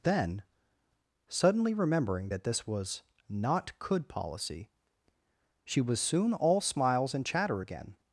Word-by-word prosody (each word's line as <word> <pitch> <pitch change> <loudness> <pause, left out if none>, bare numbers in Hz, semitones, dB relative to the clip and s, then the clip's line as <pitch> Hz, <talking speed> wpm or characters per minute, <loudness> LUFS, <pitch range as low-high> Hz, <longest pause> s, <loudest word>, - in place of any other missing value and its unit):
Then, 90 +5 +1 0.8
suddenly 225 +5 +4
remembering 155 - 0
that 95 -1 -6
this 115 -2 -1
was 100 -3 -4 0.3
not 105 - -2
could 185 -8 -2
policy, - - -7 1.0
she 140 - +1
was 120 -2 0
soon 200 +9 +3
all 180 0 +4
smiles 130 -4 +2
and 135 -3 -3
chatter 170 - 0
again. 95 - -11
135 Hz, 125 wpm, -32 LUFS, -, 1.0 s, suddenly